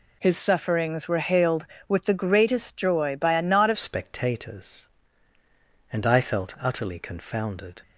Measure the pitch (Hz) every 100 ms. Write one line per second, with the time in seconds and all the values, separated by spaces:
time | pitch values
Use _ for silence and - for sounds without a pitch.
0 | _ _ 190 170 - 180 - 170 160 160
1 | - 170 - 185 170 160 - - _ 196
2 | - 190 185 208 226 247 - - 185 170
3 | 147 139 165 165 175 196 214 220 - 92
4 | - - 123 117 - 101 - - - _
5 | _ _ _ _ _ _ _ _ _ 110
6 | 113 123 - 104 92 - 131 - 101 87
7 | - - - 113 110 95 95 87 _